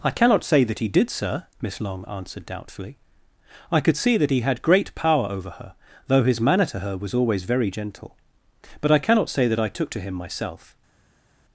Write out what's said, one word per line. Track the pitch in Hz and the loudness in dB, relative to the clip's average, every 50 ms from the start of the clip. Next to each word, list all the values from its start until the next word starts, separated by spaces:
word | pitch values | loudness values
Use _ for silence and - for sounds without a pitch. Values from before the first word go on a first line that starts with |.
| - | -2
"I | 143 | -4
cannot | - - 233 247 233 - - | 2 2 4 4 4 2 2
say | - 165 143 127 | 2 4 4 4
that | 110 107 - | 2 0 -4
he | 117 | -4
did, | 101 95 175 240 - | 2 2 2 2 2
sir," | - - 104 92 104 170 175 _ _ _ | -2 -6 -4 -4 -4 -4 -8 _ _ _
Miss | - 101 - - | -8 -8 -6 -6
Long | 110 101 95 92 95 | -6 -6 -6 -8 -8
answered | - 104 95 92 - - 101 87 | -8 -8 -8 -10 -10 -12 -14 -10
doubtfully. | - 92 90 87 - - - 95 104 139 _ _ _ _ _ _ _ _ _ _ _ - - - - | -10 -10 -10 -10 -14 -12 -12 -12 -12 -14 _ _ _ _ _ _ _ _ _ _ _ -20 -20 -6 0
"I | 175 156 | 0 2
could | 139 165 143 | 4 2 0
see | - - 247 240 | 2 2 2 4
that | 202 156 - | 4 2 2
he | 135 127 | 2 0
had | 110 135 127 - - | 0 0 -2 0 4
great | 156 180 196 196 - - | 4 4 4 2 -2 -8
power | - - 160 160 139 107 101 | -4 0 2 2 2 0 -2
over | 101 95 90 98 | -4 -6 -8 -10
her, | - - 95 92 - _ _ - - - _ | -14 -14 -16 -18 -18 _ _ -20 -20 -20 _
though | - 131 135 | 2 2 4
his | 113 127 120 113 | 4 4 2 2
manner | 110 131 170 202 185 | 2 2 4 2 2
to | - - 92 | 0 -2 -6
her | 95 101 98 | -4 -4 -4
was | 92 101 95 - | -4 -6 -2 0
always | 123 127 117 104 95 87 | 0 2 2 0 -2 0
very | 92 120 131 117 98 | -2 0 0 0 -2
gentle; | - 110 104 104 - - - - _ _ _ _ _ _ _ _ _ _ - - - - | -4 -6 -8 -8 -10 -12 -18 -18 _ _ _ _ _ _ _ _ _ _ -20 -20 -12 -4
but | - 147 | 2 2
I | 151 143 | 4 4
cannot | - - 233 226 180 - | 4 4 2 2 2 0
say | - 143 127 120 | 0 0 2 2
that | 110 107 | 2 0
I | 110 107 | 0 -4
took | - - 185 - | -2 -4 -6 -4
to | - 104 | -4 -8
him | 90 98 95 | -6 -6 -8
myself. | 90 87 90 - - 110 92 82 - - - _ _ _ _ _ _ _ _ _ _ _ _ _ _ _ _ | -8 -8 -10 -8 -8 -8 -8 -8 -12 -20 -20 _ _ _ _ _ _ _ _ _ _ _ _ _ _ _ _